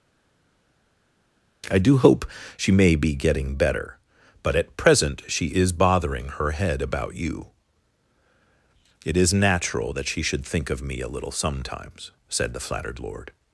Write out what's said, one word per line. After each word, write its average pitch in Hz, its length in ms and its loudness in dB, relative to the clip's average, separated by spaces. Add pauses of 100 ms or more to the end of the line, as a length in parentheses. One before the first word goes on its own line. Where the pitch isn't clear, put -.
(1700)
I 95 80 2
do 131 180 6
hope 131 300 6 (300)
she - 140 0
may 92 240 6
be 76 200 0
getting 69 400 -2
better, 67 420 -2 (460)
but 82 120 -2
at - 220 -2
present 78 500 4
she - 200 -4
is 92 260 2
bothering 82 560 2
her 73 220 -4
head 76 320 -2
about 64 320 -6
you." - 320 -6 (1600)
"It 80 140 -2
is 90 160 4
natural 90 640 0
that 67 120 -4
she - 140 -4
should 71 240 -4
think 78 240 -2
of 69 140 -4
me 65 180 -6
a 60 80 -6
little 62 220 -8
sometimes," - 800 -8 (180)
said 58 240 -4
the 60 80 -10
flattered - 380 -8
lord. - 340 -12 (200)